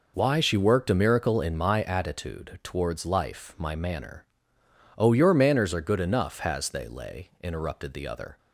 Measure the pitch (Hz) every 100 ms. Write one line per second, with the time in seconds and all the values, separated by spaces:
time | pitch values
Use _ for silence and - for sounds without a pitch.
0 | _ 90 117 151 151 104 98 127 - 92
1 | 107 120 123 110 82 80 90 107 - 92
2 | 90 - - 50 - 92 - 90 87 82
3 | 85 92 80 - - - 78 80 87 82
4 | - - _ _ _ _ _ _ _ -
5 | 113 117 175 165 135 139 95 85 76 98
6 | 87 120 80 - 85 69 - 69 58 60
7 | 55 - - _ 90 82 78 - 71 71
8 | 69 58 - - _